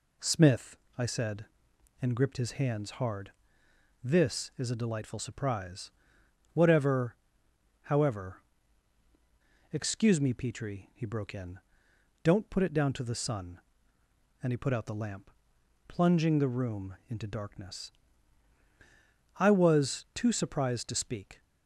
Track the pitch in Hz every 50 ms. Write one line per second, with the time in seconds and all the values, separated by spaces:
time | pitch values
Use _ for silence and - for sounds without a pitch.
0 | _ _ _ _ - - - - 165 143 120 - - - - _ _ _ _ -
1 | 120 113 - - 120 107 104 107 107 _ _ _ _ _ _ _ _ _ _ _
2 | - 123 120 113 139 127 - - 123 110 - - 139 127 113 104 104 - - -
3 | 131 117 104 101 98 - _ _ _ _ _ _ _ _ _ _ _ _ _ _
4 | - 120 147 180 160 113 - - - - _ - 131 117 123 110 120 117 113 110
5 | 107 - - 107 - - - - 143 135 120 101 92 90 92 - - - _ _
6 | _ _ _ _ _ _ _ _ _ _ _ 151 170 170 165 156 135 143 135 131
7 | 123 120 - _ _ _ _ _ _ _ _ _ _ _ _ _ _ - 147 147
8 | 151 143 113 104 92 92 92 - _ _ _ _ _ _ _ _ _ _ _ _
9 | _ _ _ _ _ _ _ _ _ _ _ _ _ _ - 143 - - - _
10 | 220 220 190 151 139 131 117 - - 120 - - 113 104 101 95 95 _ _ _
11 | 123 104 113 110 101 - - 101 92 87 90 92 _ _ _ _ _ _ _ _
12 | _ _ _ _ _ 160 175 220 - _ - 190 190 170 147 156 143 139 127 -
13 | 127 117 117 - - - 117 98 92 87 90 - _ _ _ _ _ _ _ _
14 | _ _ _ _ _ _ _ _ - 127 123 113 - 143 127 113 - - 110 107
15 | 113 104 98 98 - - _ _ _ _ _ _ _ _ _ _ _ - - -
16 | 175 175 175 165 156 165 156 147 143 131 120 127 127 120 107 101 95 95 92 -
17 | _ _ 120 104 113 101 101 110 101 101 - - 95 92 - - - - _ _
18 | _ _ _ _ _ _ _ _ _ _ _ _ _ _ _ _ - _ _ _
19 | _ _ _ _ _ _ _ - 185 208 208 185 175 170 156 151 139 127 - -
20 | - _ _ - - 240 214 - 175 - - 151 135 127 123 113 - - 110 -
21 | - _ 127 101 92 _ - _ _ _ _ _ _